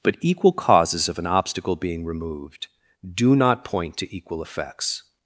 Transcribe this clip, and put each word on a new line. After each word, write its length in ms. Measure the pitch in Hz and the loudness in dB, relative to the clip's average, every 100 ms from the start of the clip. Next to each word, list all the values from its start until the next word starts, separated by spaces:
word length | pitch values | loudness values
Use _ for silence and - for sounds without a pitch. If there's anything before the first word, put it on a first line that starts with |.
But 140 | 104 - | -2 0
equal 320 | 165 180 190 | -2 4 2
causes 540 | - - 92 82 85 87 | 4 4 6 4 -2 -4
of 120 | 85 | -4
an 80 | 85 | 0
obstacle 480 | 95 - - 92 | 0 0 -6 -4
being 300 | 85 90 82 | -4 -4 -6
removed, 640 | 82 82 82 76 73 - - _ _ _ 92 | -6 -6 -8 -10 -12 -16 -18 _ _ _ -12
do 220 | 87 120 | 0 4
not 280 | 139 127 120 | 6 4 2
point 340 | - 95 85 - | -2 -4 -4 -8
to 180 | 92 | -10
equal 260 | 92 - 82 | -12 -10 -10
effects. 640 | 78 - 69 - - - _ _ | -8 -8 -10 -8 -8 -8 _ _